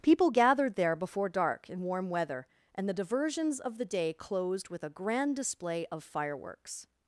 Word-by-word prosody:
People 330 +2 +7
gathered 260 -1 +6
there 170 -4 +3
before 195 +3 -2
dark 180 -3 0
in 180 0 -8
warm 185 +1 -2
weather, 150 -7 -2 0.3
and 195 +1 -3
the - - +1
diversions 285 - 0
of 250 -3 -6
the 245 - -2
day 170 -7 -1
closed 185 +1 -3
with 175 -2 -10
a 150 - -5
grand 230 - 0
display 175 -11 -3
of 160 -2 -8
fireworks. 145 -3 -7
185 Hz, 180 wpm, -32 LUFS, 170-250 Hz, 0.3 s, People